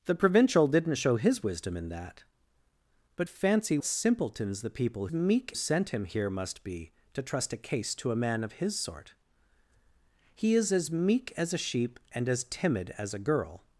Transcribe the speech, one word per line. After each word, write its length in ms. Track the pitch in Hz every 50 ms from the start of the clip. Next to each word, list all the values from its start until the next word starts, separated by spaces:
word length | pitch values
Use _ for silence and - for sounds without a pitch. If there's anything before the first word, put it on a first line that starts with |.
| _
The 100 | - 180
provincial 520 | - 202 190 180 226 254 254 - 175 156
didn't 280 | 139 143 165 165 165 147
show 220 | - - 139 120
his 260 | 110 127 220 262 - -
wisdom 340 | 104 87 85 - 95 87
in 120 | 87 85 82
that; 340 | 85 85 87 90 - - - _ _ _ _ _ _ _ _ _ _ _ _ _ _ _ _ _ _
but 140 | - 175
fancy 500 | - - - - 190 208 220 208 - 156 147
simpletons 760 | - - - - - 226 240 233 165 110 - - 110 101 98 98
the 80 | - 110
people 380 | - - 123 117 117 104 98 -
meek 440 | 165 165 175 190 220 254 - - -
sent 360 | - - - 156 175 196 -
him 160 | - 110 101
here 240 | 90 - 110 104 101
must 340 | 95 95 95 90 - - _
be 300 | 98 90 85 82 - _ _ _ _ _
to 80 | -
trust 300 | 131 - - 131 - -
a 60 | -
case 360 | 107 - - 151 120 101 - -
to 160 | - - 127
a 40 | 113
man 280 | 117 120 117 117 113 110
of 100 | 104 -
his 260 | - 175 208 202 -
sort! 340 | - - 85 71 73 - - _ _ _ _ _ _ _ _ _ _ _ _ _ _ _ _ _ _ _ _ _ _ _ _
He 220 | - - 220 226
is 160 | 226 220 190
as 180 | 190 185 165 151
meek 440 | 165 165 175 190 226 254 247 - -
as 180 | - 170 170 180
a 40 |
sheep 420 | - - - - 123 120 123 123 - _ _ -
and 160 | 120 123 127
as 160 | 123 123 -
timid 480 | _ - - - 175 131 95 90 - -
as 160 | - 104 98 -
a 60 | 101
girl. 460 | 101 147 156 135 87 78 80 - _ _ _